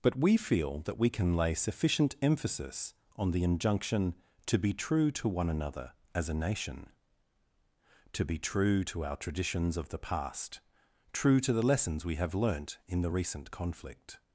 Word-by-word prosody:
"But 125 +1 +4
we 175 +10 +7
feel 75 - 0
that 75 - -6
we 115 +1 +5
can 90 -7 +1
lay 80 -1 +2
sufficient 145 - +2
emphasis 140 - 0 0.2
on 95 -4 0
the 90 +1 0
injunction 95 +1 +1 0.3
to - - +4
be 100 -1 +1
true 155 +3 +2
to 115 - -1
one 90 -3 -1
another 70 -5 -5 0.2
as - - 0
a 80 - -3
nation, 85 +7 -4 1.2
to - - 0
be 85 -2 -3
true 100 -1 +2
to 85 -2 -5
our 70 0 -5
traditions 85 -2 -2
of 80 - -5
the - - -7
past, - - -5 0.5
true 135 -1 +5
to 130 -1 +2
the 115 0 +2
lessons 90 - +2
we 85 -2 -2
have 90 0 -2
learnt 95 -8 -1
in 90 -1 -1
the 85 -1 -1
recent 85 -5 -3
conflict." 85 -2 -9
90 Hz, 170 wpm, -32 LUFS, 80-115 Hz, 1.2 s, we